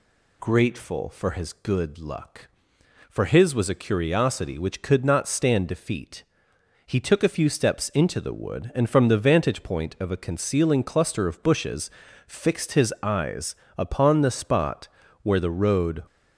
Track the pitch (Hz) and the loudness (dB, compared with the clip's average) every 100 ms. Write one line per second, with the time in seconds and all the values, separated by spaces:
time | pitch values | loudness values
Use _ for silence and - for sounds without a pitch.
0 | _ _ _ _ - 113 120 - - 82 | _ _ _ _ 2 4 4 0 -8 -6
1 | - - 95 90 80 - - 95 80 78 | -8 -4 -4 -4 -10 -8 -2 -2 -2 -8
2 | 76 60 - - - _ _ _ _ _ | -12 -12 -14 -20 -20 _ _ _ _ _
3 | _ - 101 160 185 127 98 90 - 95 | _ -2 4 6 6 2 -2 -4 -2 -2
4 | 82 92 127 - 73 67 92 - - 135 | 0 0 0 -2 -8 -4 -6 -6 0 2
5 | 135 139 - - 127 110 90 90 - 87 | 4 0 0 -2 2 2 0 -6 -6 -8
6 | - - _ _ _ _ _ _ _ 127 | -8 -18 _ _ _ _ _ _ _ -4
7 | - 202 196 - 151 - 117 - - 139 | 2 2 2 2 0 2 0 0 -2 0
8 | 175 - 78 55 53 65 117 127 117 139 | 0 0 -6 -8 -10 -10 -8 -4 2 4
9 | 120 110 123 165 151 - - 87 80 - | 4 4 6 4 2 -4 -6 -4 -4 -6
10 | 90 92 - 85 - 139 160 139 - 156 | -8 -6 -6 -8 -2 0 2 0 0 -2
11 | 160 - 90 - 156 160 67 67 - - | -2 -2 -4 -2 0 0 -2 -8 -10 -14
12 | - - _ - 170 165 - 156 113 - | -20 -20 _ -4 -2 -2 -2 2 2 -2
13 | 104 101 69 50 - - _ - 90 - | -4 -2 -4 -6 -10 -12 _ -8 -6 2
14 | 139 151 139 - - 113 73 - - _ | 4 4 2 -2 -2 -2 0 -6 -16 _
15 | _ _ 107 95 85 85 104 95 85 78 | _ _ 0 0 0 0 2 2 0 -4
16 | - _ _ | -12 _ _